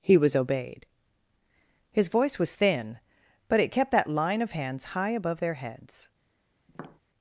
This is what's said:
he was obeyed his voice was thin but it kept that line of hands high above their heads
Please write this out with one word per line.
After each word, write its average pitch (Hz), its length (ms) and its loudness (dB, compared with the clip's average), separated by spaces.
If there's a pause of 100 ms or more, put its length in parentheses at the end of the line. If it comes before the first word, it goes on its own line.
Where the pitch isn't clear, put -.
he 190 160 6
was 147 180 4
obeyed 131 520 -4 (1040)
his 208 160 2
voice 262 320 0
was 165 160 0
thin 120 460 0 (500)
but 226 100 2
it 160 120 0
kept 262 200 -2
that 226 180 2
line 165 320 -2
of 233 100 -4
hands 135 340 -6
high 190 260 -4
above 175 280 -4
their 170 160 -4
heads 127 540 -14 (1120)